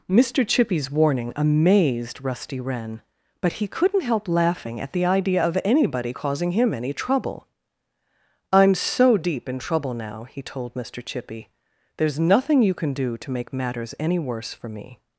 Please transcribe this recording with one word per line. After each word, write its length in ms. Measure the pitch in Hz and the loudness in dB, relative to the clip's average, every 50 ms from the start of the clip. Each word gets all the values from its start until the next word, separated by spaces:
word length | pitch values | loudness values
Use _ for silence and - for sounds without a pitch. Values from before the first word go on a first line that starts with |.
| _ | _
Mister 360 | - 185 214 262 - - 277 240 | 4 4 4 4 4 2 -2 0
Chippy's 480 | - - - 233 - 175 156 135 131 | 2 2 2 2 2 0 -2 -2 -2
warning 400 | 139 151 156 151 139 123 117 120 - | 2 4 4 4 4 0 -2 -4 -2
amazed 880 | - 151 151 147 151 156 180 196 208 175 139 120 117 120 113 - - 131 | 0 2 4 4 4 6 6 6 6 4 2 0 -2 -6 -8 -12 -6 -4
Rusty 360 | 135 127 - - - 135 127 | -4 -4 -4 -8 -8 -8 -6
Wren. 420 | 123 131 131 120 113 110 110 110 _ _ _ _ _ _ _ _ | -4 -4 -4 -4 -6 -8 -10 -10 _ _ _ _ _ _ _ _
But 140 | - 180 - | -2 -2 0
he 140 | - 214 | 0 -6
couldn't 340 | 196 - - 330 392 - 392 | -6 0 0 2 2 2 0
help 260 | 302 240 240 214 - | 0 0 -2 -2 0
laughing 520 | 185 170 170 170 170 175 - - 117 117 113 | 0 0 2 2 2 0 -2 -6 -10 -6 -6
at 140 | - - - | -8 -4 -2
the 120 | 180 180 | 0 2
idea 380 | 175 190 196 180 185 180 180 160 | 2 2 2 2 2 0 2 0
of 140 | 170 160 185 - | 2 0 0 2
anybody 480 | 196 240 320 285 165 131 127 120 120 | 2 4 4 4 2 0 -2 -4 -4
causing 400 | 127 - - 143 143 143 175 175 | -6 -4 -4 -4 -2 0 -2 0
him 220 | 170 214 254 226 147 | 0 2 2 2 0
any 180 | 113 120 131 143 | -2 -4 -6 -6
trouble. 540 | - - - 269 262 180 107 - - _ _ _ _ _ _ _ _ _ _ _ _ _ _ _ _ _ _ _ _ _ _ | -6 -2 -2 -2 0 0 -4 -8 -8 _ _ _ _ _ _ _ _ _ _ _ _ _ _ _ _ _ _ _ _ _ _
"I'm 220 | - 196 196 196 190 | 4 6 6 6 4
so 440 | - - - - - 254 254 233 | 2 -2 -6 2 4 4 6 4
deep 300 | 180 147 180 156 123 _ | 4 2 -2 -4 -4 _
in 120 | 143 127 131 | -6 -8 -6
trouble 340 | - - 165 160 139 131 120 | -4 -2 -2 -2 -2 -2 -6
now," 300 | 117 110 107 113 110 117 | -6 -6 -6 -8 -10 -12
he 180 | - _ 143 | -10 _ -12
told 340 | 131 - - 135 123 120 _ | -12 -10 -8 -8 -8 -6 _
Mister 260 | 127 120 - - 127 | -8 -10 -8 -12 -12
Chippy, 480 | - - - 127 - - 123 113 110 _ _ _ _ _ _ _ _ _ _ | -12 -8 -8 -8 -8 -8 -12 -12 -12 _ _ _ _ _ _ _ _ _ _
"there's 220 | - 160 156 131 147 | -2 -2 0 0 0
nothing 420 | 160 165 190 254 254 - 302 269 | 4 4 4 4 4 2 4 4
you 120 | 226 190 180 | 4 4 2
can 200 | - 165 147 135 | 0 -2 -4 -2
do 240 | 139 131 123 117 | -2 -2 -4 -4
to 140 | 117 - 143 | -6 -6 -6
make 220 | 131 123 123 - - | -6 -6 -6 -6 -6
matters 400 | 131 131 123 120 117 117 113 - - | -4 -4 -4 -4 -6 -8 -8 -6 -4
any 200 | 151 160 180 175 | -2 0 0 -2
worse 340 | 151 127 120 113 110 - - | -2 -4 -6 -6 -8 -10 -14
for 160 | _ - 117 | _ -10 -10
me. 300 | 107 107 - - 117 _ _ _ _ | -10 -10 -12 -14 -18 _ _ _ _